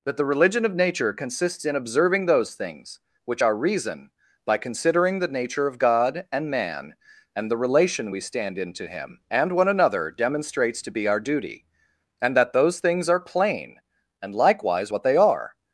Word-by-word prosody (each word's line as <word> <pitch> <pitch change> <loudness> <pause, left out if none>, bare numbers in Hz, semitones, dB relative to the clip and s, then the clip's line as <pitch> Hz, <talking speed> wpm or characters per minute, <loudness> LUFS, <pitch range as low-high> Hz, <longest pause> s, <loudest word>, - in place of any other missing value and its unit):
"That 140 - -5
the 145 - +1
religion 175 +12 +3
of 220 - 0
nature 180 -1 +1
consists 150 +7 -4
in 150 -1 -2
observing 175 - +1
those 170 - +2
things, - - -11 0.3
which 120 0 -2
our 110 - +4
reason, 70 -8 -3 0.3
by - - +2
considering 170 - +1
the 175 - 0
nature 135 0 -3
of 130 -3 -8
God 125 +10 +2
and 145 +3 -3
man, 135 - -5 0.4
and 110 - -5
the 115 - +1
relation 125 - +1
we 95 - -6
stand 95 0 -6
in 90 -1 -7
to - - -9
him, - - -12
and 180 - +1
one 185 +2 +4
another, 195 -2 +2
demonstrates 150 -6 -2
to - - -10
be 105 -1 -3
our 105 0 +2
duty; 140 - -5 0.6
and 125 +2 +1
that 125 -1 +4
those 170 +7 +3
things 175 -1 0
are 180 +1 +4
plain; 180 +3 -2 0.4
and - - -10
likewise - - +2
what - - -4
they - - +3
are. - - +3
145 Hz, 185 wpm, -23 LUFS, 120-180 Hz, 0.6 s, our